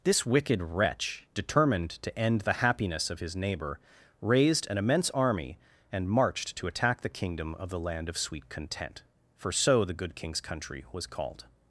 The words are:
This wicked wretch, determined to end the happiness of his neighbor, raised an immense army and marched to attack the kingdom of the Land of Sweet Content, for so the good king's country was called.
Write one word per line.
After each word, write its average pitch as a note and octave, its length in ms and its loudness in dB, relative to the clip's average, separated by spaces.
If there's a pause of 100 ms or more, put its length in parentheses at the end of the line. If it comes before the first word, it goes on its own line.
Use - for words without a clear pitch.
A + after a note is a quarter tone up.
This G3 220 2
wicked B2 380 4
wretch, E2+ 720 0
determined G#2 560 2 (100)
to - 160 -6
end A2+ 240 2
the G2+ 200 0
happiness G2+ 500 0
of E2+ 80 -6
his E2+ 160 -6
neighbor, F2+ 440 -2 (400)
raised C3+ 480 4
an G2+ 120 0
immense C3+ 320 2
army G#2+ 480 0 (320)
and F#2 180 -2
marched A2 460 0
to - 100 -8
attack A#2+ 360 0
the - 140 -6
kingdom D#2+ 400 -4
of F2 140 -8
the F2+ 100 -4
Land E2 300 -4
of E2+ 80 -6
Sweet - 320 -6
Content, - 540 -8 (340)
for F#2+ 140 -4
so A#2+ 340 4
the F2 80 -6
good E2+ 220 -6
king's - 260 -6
country D2 500 -10
was F2+ 140 -8
called. - 400 -8 (240)